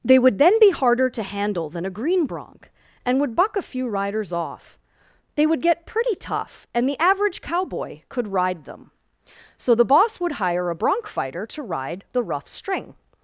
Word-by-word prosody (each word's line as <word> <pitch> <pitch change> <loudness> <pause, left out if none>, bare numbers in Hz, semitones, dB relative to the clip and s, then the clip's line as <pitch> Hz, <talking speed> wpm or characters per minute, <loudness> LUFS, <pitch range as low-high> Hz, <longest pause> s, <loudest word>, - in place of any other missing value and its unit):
They 260 0 +8
would 255 -5 +4
then 360 +10 +7
be 425 -3 +9
harder 255 -4 +3
to 230 -3 -4
handle 200 -5 -3
than 170 +3 -6
a 195 - -4
green 315 - 0
bronc - - -12 0.3
and 255 +1 +2
would 275 -5 -1
buck 395 +5 +2
a 400 - 0
few 255 -6 -5
riders 200 -2 -3
off. 170 -1 -6 0.6
They 300 - +4
would 320 0 +1
get 335 0 +2
pretty 460 -1 -1
tough - - -5
and 240 +2 +2
the 280 0 -3
average 390 +3 +3
cowboy 360 +2 -4
could 245 -4 -3
ride 185 -4 -1
them. - - -15 0.7
So 240 - +3
the 240 +1 +5
boss 380 - +4
would 350 -3 -1
hire 180 -6 -1
a 170 - -3
bronc 425 - 0
fighter 170 - -5
to 300 +6 -5
ride 170 - -6
the 250 0 +1
rough - - -5
string. 385 -1 -5
250 Hz, 195 wpm, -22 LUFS, -, 0.7 s, be